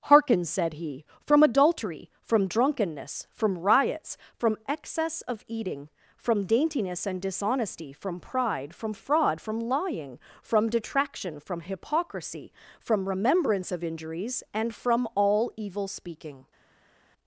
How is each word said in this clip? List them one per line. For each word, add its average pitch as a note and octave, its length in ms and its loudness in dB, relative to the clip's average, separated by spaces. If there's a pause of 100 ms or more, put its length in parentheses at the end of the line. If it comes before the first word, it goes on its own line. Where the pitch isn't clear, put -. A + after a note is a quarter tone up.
Hearken, B3+ 400 6
said E3 280 -2
he; D3+ 320 -8 (200)
from D4 180 6
adultery, B3+ 640 2 (140)
from G#3 240 2
drunkenness, G3 840 -2
from G3 280 -2
riots, G3+ 580 0 (180)
from A3 220 0 (100)
excess D#4+ 540 -4
of A3+ 260 -6
eating, F3+ 420 -6 (280)
from G#3 280 0
daintiness A3 600 0
and F#3 160 -4
dishonesty, F#3+ 720 -4
from F3+ 260 -6
pride, E3+ 540 -4
from A3 200 -6
fraud, A3+ 460 0
from A3 200 -6
lying, A#3 580 -4 (240)
from A3 280 2
detraction, G#3+ 720 -4
from E3+ 220 -8
hypocrisy, F3+ 920 -6 (280)
from G3 280 4
remembrance G#3 640 2
of E3+ 120 -4
injuries, E3 580 -4 (120)
and A3 200 -2
from B3 420 0
all G#3 400 2
evil G3+ 320 -6
speaking. D3+ 580 -12 (800)